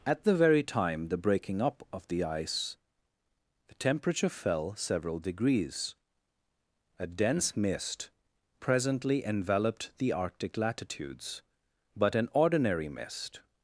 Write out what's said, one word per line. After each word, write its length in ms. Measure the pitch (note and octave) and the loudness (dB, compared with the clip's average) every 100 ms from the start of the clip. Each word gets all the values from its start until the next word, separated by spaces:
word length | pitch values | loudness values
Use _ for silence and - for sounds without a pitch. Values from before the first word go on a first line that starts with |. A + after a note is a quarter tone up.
At 200 | - D3+ | 0 0
the 100 | G#3+ | 2
very 300 | F3+ E3 D3+ | 6 8 6
time 460 | C#3+ A#2+ F2 D#2+ E2 | 4 2 2 0 -2
the 100 | F2 | 0
breaking 440 | G2 G2 - G2 | 4 2 0 0
up 240 | C3+ - - | 0 -2 -12
of 160 | F#2+ - | -12 -4
the 160 | F2 | -2
ice, 540 | E2 D#2 D#2+ - - - _ _ _ _ _ _ _ _ _ | 0 -2 -4 -4 -6 -10 _ _ _ _ _ _ _ _ _
the 80 | |
temperature 540 | - C3 D3 - E3+ F#3 | -2 0 2 -2 0 -2
fell 440 | - - E2 E2 | 0 -2 0 -2
several 440 | G#2 - F2+ E2 E2 | -6 -2 -2 -2 -4
degrees. 760 | F#2 F2+ B2 B2 D2 - - - _ _ _ _ _ _ _ _ _ _ | -4 0 2 2 0 -6 -10 -12 _ _ _ _ _ _ _ _ _ _
A 80 | |
dense 520 | F2 F2 G#2+ E3 - - | -10 0 0 2 -2 0
mist 520 | G2+ D#2+ - - - _ _ _ _ _ | 0 -2 -6 -10 -14 _ _ _ _ _
presently 640 | - B2+ C3 C3 C3+ C#3 | 0 2 2 -2 0 -2
enveloped 680 | - G#2 F#2 G2 A2 A2 - _ | 0 -2 0 2 2 -2 -14 _
the 160 | B2+ | -2
Arctic 420 | E2 F2+ _ G2 | 0 -4 _ -6
latitudes, 840 | - A2 A#2 - - C#2 C2 - - _ _ _ _ _ G2+ | -2 -4 -4 -12 -10 -10 -10 -12 -14 _ _ _ _ _ 0
but 180 | G2+ | 2
an 140 | A2+ A#2 | 2 0
ordinary 540 | C#3 E3 E3 A#2 E2+ D2+ | 2 4 4 2 0 -2
mist. 540 | B1+ - - - - _ _ | -8 -10 -10 -12 -14 _ _